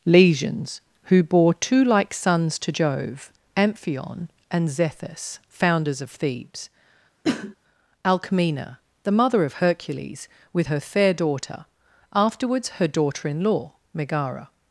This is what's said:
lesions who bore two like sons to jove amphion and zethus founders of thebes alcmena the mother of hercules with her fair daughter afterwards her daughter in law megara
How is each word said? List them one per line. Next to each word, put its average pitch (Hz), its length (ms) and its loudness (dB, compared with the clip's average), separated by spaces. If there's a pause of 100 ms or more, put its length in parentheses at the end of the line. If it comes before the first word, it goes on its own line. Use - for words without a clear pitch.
lesions 165 760 4 (220)
who 185 180 6
bore 170 320 4
two 262 300 2
like 214 280 2
sons 165 460 0
to - 140 -6
jove 139 640 -4 (240)
amphion 175 720 -4 (180)
and 170 200 0
zethus - 720 -6 (100)
founders 160 520 0
of 131 80 -10
thebes - 600 -8 (1400)
alcmena 175 720 0 (240)
the 196 100 -2
mother 226 320 2
of 135 100 -4
hercules 147 760 -4 (240)
with 170 160 -2
her 147 140 -2
fair 196 340 2
daughter 151 500 -4 (500)
afterwards 233 600 0
her 175 120 0
daughter 151 400 -2
in 151 140 -4
law 180 340 -2 (180)
megara 139 560 -6 (220)